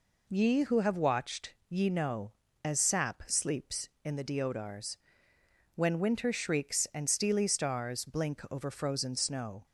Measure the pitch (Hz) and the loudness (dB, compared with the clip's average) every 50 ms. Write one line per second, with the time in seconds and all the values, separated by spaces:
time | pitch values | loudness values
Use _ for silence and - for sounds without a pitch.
0 | _ _ _ _ _ _ 190 190 220 233 247 277 285 - 240 233 190 208 190 180 | _ _ _ _ _ _ 0 2 4 4 4 4 2 4 2 4 4 2 0 2
1 | 160 139 123 123 - - - - - - - _ _ _ 175 185 196 196 180 170 | 2 2 2 2 -2 -6 -10 -10 -10 -14 -18 _ _ _ -2 2 2 2 2 2
2 | 156 139 120 110 101 104 _ _ _ _ _ _ - 151 151 - - - - 185 | 0 0 -2 -2 -4 -8 _ _ _ _ _ _ -4 -2 0 2 2 2 2 2
3 | 147 117 - _ - - - - - 143 151 123 - _ - - - - _ _ | 0 0 -2 _ -6 -2 -2 0 0 0 -2 -2 -2 _ -8 -8 -8 -10 _ _
4 | _ 151 147 143 135 139 143 139 135 131 127 113 104 104 101 101 107 - - _ | _ -6 -4 -4 -4 -2 -2 0 0 0 -2 -4 -6 -8 -8 -8 -8 -10 -10 _
5 | _ _ _ _ _ _ _ _ _ _ _ _ _ _ _ - 165 170 170 165 | _ _ _ _ _ _ _ _ _ _ _ _ _ _ _ 2 2 2 4 4
6 | 185 220 233 226 - 240 226 - - - 165 147 143 _ - - - - - 151 | 2 2 2 2 2 0 0 0 0 2 2 2 2 _ -2 -2 -2 -2 -2 -2
7 | 147 - - - 208 208 208 202 208 190 - - 151 139 131 123 120 120 123 - | 0 0 2 2 2 2 4 4 4 2 2 2 2 0 0 -2 -2 -4 -4 -6
8 | - - - 156 160 151 143 - - - 135 135 143 139 - - 151 143 139 139 | -8 -4 -2 -2 -2 -2 -2 -6 -8 -8 -6 -4 -4 -6 -4 -2 -2 -2 0 0
9 | 143 127 127 - - - 143 131 120 110 95 104 104 _ | -2 -2 -2 -2 -2 -2 -2 -4 -6 -6 -8 -12 -14 _